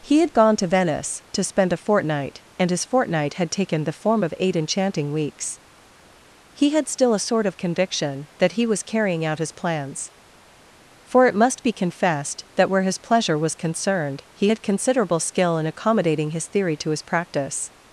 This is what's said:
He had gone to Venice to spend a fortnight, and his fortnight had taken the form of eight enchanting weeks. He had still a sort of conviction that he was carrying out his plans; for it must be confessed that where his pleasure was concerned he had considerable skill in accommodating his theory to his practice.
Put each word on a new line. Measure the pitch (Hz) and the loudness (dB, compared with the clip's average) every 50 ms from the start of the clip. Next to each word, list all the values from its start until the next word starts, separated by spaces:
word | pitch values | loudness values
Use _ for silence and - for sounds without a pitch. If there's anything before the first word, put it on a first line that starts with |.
| - | 2
He | - 285 302 | 4 4 4
had | 339 302 - | 4 4 4
gone | 233 220 220 220 | 4 6 6 4
to | - 202 | 2 0
Venice | 170 190 185 185 165 143 139 139 - - - - - | 2 2 2 2 2 -2 -4 -6 -8 -10 -10 -12 -6
to | - - 185 | -4 -4 -4
spend | - - - 190 180 | 0 2 0 2 2
a | 180 | 0
fortnight, | - - - 208 196 - 151 156 143 139 - - - - - - | -2 0 2 2 2 2 0 -2 -2 -4 -6 -10 -16 -20 -20 -2
and | - 185 170 | -2 0 0
his | 180 175 - | 0 -2 -2
fortnight | - - 262 254 - 170 156 147 143 - | 0 0 0 0 2 0 -2 -2 -2 -2
had | - 180 160 | -4 -4 -2
taken | - - 190 - 170 156 151 | -2 -4 -2 -2 -2 -2 -2
the | 165 156 | -4 -6
form | - - 208 226 220 180 | -2 0 0 2 2 0
of | 160 - - | -2 -2 0
eight | 185 185 175 | 0 0 0
enchanting | 170 156 151 - 202 190 196 196 165 143 143 | 0 -2 -2 -2 -2 -2 -2 -2 -2 -4 -2
weeks. | 147 156 151 139 - - - - - - - - - - - - - - - - - - - - - _ _ _ - | -2 -4 -4 -4 -6 -8 -10 -10 -10 -12 -18 -20 -20 -20 -20 -20 -20 -20 -20 -20 -20 -20 -20 -20 -20 _ _ _ -2
He | - 285 285 | 0 0 2
had | 294 311 285 | 2 0 -2
still | - - - 262 247 220 | -2 0 2 2 2 2
a | 196 | 0
sort | - - 240 226 214 | 0 0 0 0 0
of | 196 - | -2 -4
conviction | - - 175 165 180 180 - - - 160 143 139 135 147 - - - | -4 -4 -4 0 -2 -2 -2 -2 -4 -4 -4 -4 -8 -12 -14 -2 0
that | 185 175 - | 0 0 2
he | 226 240 | 0 0
was | 226 208 - | 0 0 -2
carrying | - - - 220 214 196 175 160 160 | -2 -4 -2 0 0 0 0 0 -2
out | 156 156 151 | -2 -2 -4
his | 160 - | -4 -6
plans; | - - - 175 165 151 139 135 156 - - - - - - - - - - - - - - - - - - - - - - | -6 -6 -4 -4 -4 -4 -6 -8 -10 -10 -12 -12 -14 -20 -20 -20 -20 -20 -20 -20 -20 -20 -20 -20 -20 -20 -20 -20 -20 -20 -16
for | - - 254 254 | 0 4 4 4
it | 240 175 | 4 4
must | 202 226 254 247 - | 4 2 2 2 -2
be | - 247 | -2 -4
confessed | - - 190 175 - - - 180 160 143 143 - - - - - - | -2 0 -4 -4 -2 0 0 0 0 -2 -4 -8 -10 -12 -14 -8 0
that | - 185 | 0 2
where | - 190 190 | 2 2 0
his | 190 190 180 | 0 0 -2
pleasure | - - - 233 233 220 - 160 | -4 -2 0 0 2 2 0 0
was | 151 160 156 - | 0 0 -2 -4
concerned | - - 165 160 - - 196 196 180 151 143 135 139 - - - | -4 -6 -6 -4 -2 -2 -2 0 0 -2 -4 -6 -8 -12 -20 -4
he | - 202 | 0 2
had | 202 226 - - | 2 2 0 0
considerable | - 196 196 - 254 262 269 208 170 175 165 | -2 -2 0 0 2 2 2 2 2 0 -2
skill | - - - - 180 175 165 | -2 -2 0 0 2 2 2
in | 160 156 | 0 -2
accommodating | 160 - - - 220 226 214 175 165 151 151 151 151 | -4 -6 -2 0 0 2 2 2 2 0 0 -2 -4
his | 160 165 160 | -4 -6 -8
theory | - - 202 196 175 156 | -2 -2 -2 0 0 -2
to | - - 156 | -2 -2 -4
his | 156 147 - | -4 -4 -4
practice. | - - 170 175 - - 147 135 - - - - - - - - - | -2 -2 -2 -2 -2 -4 -4 -4 -4 -6 -8 -10 -10 -14 -20 -20 -20